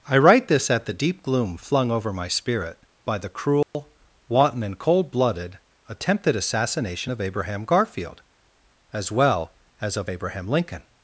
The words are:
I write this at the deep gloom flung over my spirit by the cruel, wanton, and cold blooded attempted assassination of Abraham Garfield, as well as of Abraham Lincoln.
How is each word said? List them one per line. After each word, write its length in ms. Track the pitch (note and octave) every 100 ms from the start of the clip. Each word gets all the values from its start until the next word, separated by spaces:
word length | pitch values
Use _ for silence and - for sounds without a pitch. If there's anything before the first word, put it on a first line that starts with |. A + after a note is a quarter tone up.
| -
I 100 | C3+
write 300 | D#3 B3 -
this 220 | C#3+ -
at 160 | A#2
the 80 | -
deep 300 | F#2 D3 F#3
gloom 340 | - C3 G#2+ E2+
flung 360 | - C#3 B2
over 220 | A#2 G#2+
my 140 | F#2+ F2+
spirit 520 | - - A#2 E2 - _ _
by 140 | - G#2
the 120 | F#2+
cruel, 600 | - - C#3+ D3 D3 - _ _ _ _
wanton, 360 | A#2+ C#3+ B2
and 140 | G#2 F#2+
cold 340 | - F3+ E3
blooded 460 | B2 B2 F2+ F2 F#2+ _ _ -
attempted 460 | A2 - G#3 E3 A2
assassination 760 | - A2 A#2+ - G#2 F2 -
of 120 | A#2+
Abraham 420 | F#2+ F#2+ F2 G2+
Garfield, 580 | G#2+ F3 G#3+ - D#2+ - _ _ _ _ _ _ _
as 180 | A2 F#2
well 420 | G#2+ C#3 F#2 D#2+ _ _ _
as 140 | G#2+
of 160 | G#2 F#2+
Abraham 380 | F2+ F2+ G2 F#2
Lincoln. 360 | D3 E3+ - _ _